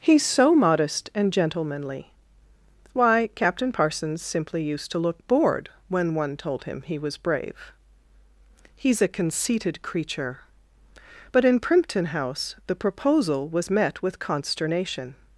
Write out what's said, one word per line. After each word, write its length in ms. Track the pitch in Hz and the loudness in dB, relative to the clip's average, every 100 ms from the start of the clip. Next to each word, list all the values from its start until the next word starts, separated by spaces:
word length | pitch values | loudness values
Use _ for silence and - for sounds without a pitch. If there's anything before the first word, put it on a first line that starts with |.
He's 220 | - 311 | 6 4
so 300 | - - 269 | 4 4 6
modest 560 | 330 180 160 147 - - | 6 6 4 0 -4 -8
and 180 | 208 202 | -2 0
gentlemanly. 800 | 190 160 175 156 143 139 135 - _ _ _ _ _ _ _ - | 2 0 -2 -6 -6 -8 -10 -14 _ _ _ _ _ _ _ -8
Why, 380 | 254 240 226 226 | 2 4 4 0
Captain 360 | - 175 - 254 | 0 -2 0 -4
Parsons 480 | 233 156 - 156 160 | 2 0 0 -6 -6
simply 440 | - 170 156 165 | -4 -4 -2 -4
used 260 | 151 147 - | -2 -4 -4
to 80 | 175 | -2
look 160 | 170 165 - | -2 -4 0
bored 420 | 262 247 - - - _ | 2 4 0 -6 -20 _
when 260 | 180 170 | -2 0
one 220 | 156 147 143 | 0 -4 -4
told 260 | 160 131 | -6 -6
him 180 | - 135 | -6 -10
he 160 | 139 151 | -8 -6
was 240 | 147 143 | -6 -6
brave." 500 | 175 151 - - - _ _ _ _ _ _ _ _ _ _ | -2 -2 -4 -14 -20 _ _ _ _ _ _ _ _ _ _
"He's 240 | _ 269 233 | _ 0 2
a 140 | 185 | 0
conceited 680 | - 170 - - 226 185 - | 0 -4 -2 -2 -2 -2 -6
creature!" 560 | - 175 151 - 131 127 _ _ _ _ _ - - - - | -8 -6 -6 -8 -8 -10 _ _ _ _ _ -20 -20 -20 0
But 100 | 254 | 4
in 160 | 254 247 | 4 4
Primpton 480 | - 349 320 202 170 | 4 4 4 -2 -2
House 480 | 156 127 135 - - - | -2 -4 -6 -10 -10 -8
the 120 | 180 | -2
proposal 680 | 208 - 277 311 175 139 147 | -2 0 2 2 2 0 0
was 200 | 165 170 | -2 0
met 320 | 196 160 - | 0 0 0
with 200 | 185 - | -6 -4
consternation. 960 | - 151 143 - 156 170 185 - 127 135 _ | -4 -4 -4 -4 -2 -2 -4 -8 -10 -14 _